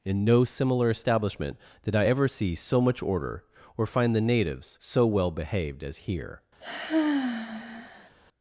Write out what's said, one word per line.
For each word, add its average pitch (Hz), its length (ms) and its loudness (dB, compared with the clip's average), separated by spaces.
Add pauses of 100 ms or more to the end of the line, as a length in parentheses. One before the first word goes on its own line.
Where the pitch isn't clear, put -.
In 98 200 0
no 120 200 6
similar 127 460 0
establishment 107 680 -2 (260)
did 104 120 -2
I 104 120 4
ever 131 220 4
see 98 300 -2
so 123 260 0
much 123 200 2
order, 69 440 -4 (320)
or 107 100 0
find 120 280 2
the 110 60 4
natives 104 560 -2
so - 300 2
well 95 240 2
behaved 78 540 -4
as 69 140 -10
here. - 460 -8 (2000)